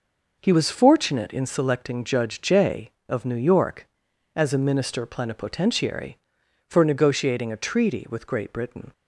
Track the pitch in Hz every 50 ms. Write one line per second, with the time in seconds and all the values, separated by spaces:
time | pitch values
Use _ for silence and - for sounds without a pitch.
0 | _ _ _ _ _ _ _ _ - 196 180 160 151 - - - 247 262 311 311
1 | - - 147 123 104 - - 131 135 - - - 131 131 123 - _ - 123 123
2 | 117 - 135 123 117 113 - - - - 175 202 185 110 - - 110 - _ _
3 | _ - - 120 - 127 123 117 123 165 190 175 120 - - - - _ _ _
4 | _ _ _ _ _ _ _ 160 156 131 139 135 135 139 139 139 127 - - 127
5 | 117 - - - 123 113 110 - - - - - 175 233 - - - 110 - -
6 | - - - _ _ _ _ _ _ _ _ _ _ _ - 175 160 151 143 127
7 | 151 143 135 - - 135 123 120 120 113 110 107 - - - 233 240 208 135 -
8 | - - 113 113 - - 131 110 101 - - 120 120 - _ - - - _ _
9 | _